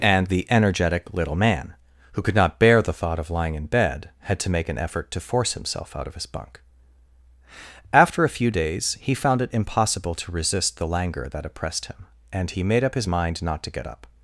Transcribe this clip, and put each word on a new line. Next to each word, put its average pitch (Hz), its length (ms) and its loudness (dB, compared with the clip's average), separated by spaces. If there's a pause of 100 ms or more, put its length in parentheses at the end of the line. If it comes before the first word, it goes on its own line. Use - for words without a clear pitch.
And 95 260 6
the 92 220 0
energetic 90 640 2
little 80 220 -2
man, 98 400 0 (380)
who 101 100 -4
could 104 100 0
not 92 240 4
bear 113 240 8
the 82 120 -2
thought 82 260 -2
of 78 100 -8
lying 85 240 -2
in 78 140 -6
bed, 92 420 0 (120)
had - 180 -2
to - 100 -4
make 85 180 0
an 78 120 -4
effort 80 320 -6
to 92 80 -6
force 120 340 -2
himself - 420 -8
out 73 120 -8
of - 80 -14
his - 100 -10
bunk. - 340 -14 (1300)
After 165 300 6
a 151 120 0
few 117 140 2
days 85 500 -2
he - 140 -2
found 127 300 2
it 120 100 -6
impossible 104 640 0
to - 160 -10
resist 85 460 -2
the 82 100 -2
languor 87 420 -4
that 76 160 -8
oppressed - 400 -6
him, - 220 -16 (260)
and 92 160 -2
he 92 140 -4
made 110 200 2
up 131 120 -2
his 110 120 -2
mind 85 360 -2
not 80 220 -4
to - 60 -10
get - 160 -8
up. - 200 -14 (180)